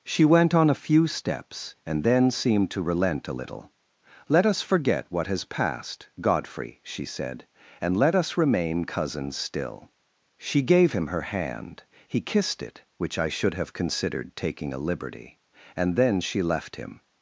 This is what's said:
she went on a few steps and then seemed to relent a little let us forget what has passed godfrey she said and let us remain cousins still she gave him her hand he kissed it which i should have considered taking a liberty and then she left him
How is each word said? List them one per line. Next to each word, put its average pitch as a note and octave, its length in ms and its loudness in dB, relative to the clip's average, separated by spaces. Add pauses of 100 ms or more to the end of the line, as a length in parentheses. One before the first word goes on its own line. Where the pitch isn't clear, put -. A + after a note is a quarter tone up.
she - 220 4
went E3+ 300 6
on D#3+ 140 6
a - 160 0
few D#3+ 200 6
steps - 680 -8 (100)
and D#2 180 -2
then B2+ 280 4
seemed G#2 400 2
to G2+ 100 -4
relent E2+ 460 0
a C#2 100 -6
little G#1+ 340 -10 (600)
let F3 160 6
us G#3 160 0
forget B2+ 480 2
what E2+ 180 -2
has F#2+ 160 -2
passed - 640 -4 (120)
godfrey C#2+ 640 -2
she - 200 -8
said B1+ 420 -8 (360)
and F2+ 140 0
let C#3+ 180 4
us F3 240 0
remain F2 460 2
cousins C#2+ 520 -4
still A#1 540 -8 (460)
she - 260 0
gave F3 300 6
him E2+ 160 0
her D#2+ 140 -4
hand C#2+ 600 -6 (260)
he B2 120 -2
kissed - 420 -2
it - 200 -12 (160)
which E2+ 200 -4
i E2 100 0
should F#2 280 -2
have F2 180 -6
considered D#2+ 600 -4
taking D2 360 -4
a C2 60 -6
liberty C2+ 640 -6 (360)
and F2+ 200 0
then A#2 240 4
she F#2 240 -2
left E2 320 -2
him - 240 -14 (220)